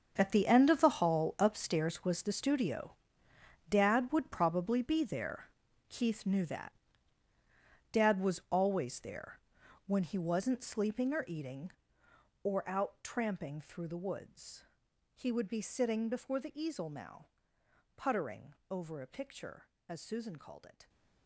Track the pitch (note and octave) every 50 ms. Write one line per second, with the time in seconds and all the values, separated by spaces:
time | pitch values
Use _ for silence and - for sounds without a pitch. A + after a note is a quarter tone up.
0 | _ _ _ - G3+ - - G#3 - - A#3 B3 C4+ C#4+ E4 - - D4 - -
1 | F3+ E3+ E3 D#3 D#3+ D#3+ - - F#3+ G#3+ - - - - F3 D#3+ D#3 E3 - -
2 | - F#3 F3 - - G#3 G3+ - - C4+ C#4+ C4 A#3+ D#3 A2+ - - - - _
3 | _ _ _ _ _ _ - - - - - _ _ - - G3+ G3+ G3+ A3 B3+
4 | B3+ B3 D4+ D#4+ - - - - F3 E3 E3 F3+ F3 G3 A#3 B3 B3 - D#4 D#4+
5 | D4+ G3+ D#3 A#2+ G2+ D2 - - - - _ _ _ _ _ _ _ _ - -
6 | A#3+ A3+ G#3 - - F#3+ G3 G3 F3+ C#3+ B2+ - - - _ _ _ _ _ _
7 | _ _ _ _ _ _ _ _ _ _ _ _ _ - - _ _ _ - A3
8 | G#3+ G#3+ G#3 F#3 F#3+ G3 F3 - _ _ - F#3 F#3+ G3+ G3 F#3 C3+ A#2+ - -
9 | - G2 G2 - - - - _ _ _ _ _ - - - _ _ - G3 G3
10 | F3 D3 - F#3+ E3 E3 E3+ F3+ - B3+ B3+ A#3+ - - - A3+ G3+ G#3+ G#3+ -
11 | B3+ C4 D4 D#4+ - - E3+ D#3 C#3 B2+ C3+ C3+ - F#3 - _ _ _ _ _
12 | _ _ - - _ _ _ _ _ G3+ G3 G3 - F3+ F#3 G3 G3+ - - _
13 | - - - B3 A#3 G#3+ F#3+ - F3 C#3 C#3+ D3+ - - - - E3+ D#3 E3+ F3
14 | F#3 G3 D#3+ - - - - - - - - - - _ _ _ _ _ _ _
15 | _ _ _ - - B3+ A3+ A#3 A#3 F3+ A#3 A3 G3+ - - - B3 A3+ A3 A3
16 | A3+ A3+ B3 A#3+ - - C4 C4+ - - _ C#4+ D#4 E4 D4 - E3+ D#3 D3 C3
17 | F#2 - - - - _ _ _ _ _ _ _ _ _ _ _ _ _ _ -
18 | - C4+ A#3+ G3+ D3+ A#2 F#2+ G#2+ - C#3+ D3+ _ _ _ G3 F#3 E3+ D#3 D#3+ D3
19 | B2+ - - - C#4 C4+ - - - - - - - _ _ _ _ - E3+ D#3+
20 | - - A3 A#3 A3 A3+ E3 D3 - - D2 D2 - - _ _ - _ _ _
21 | _ _ _ _ _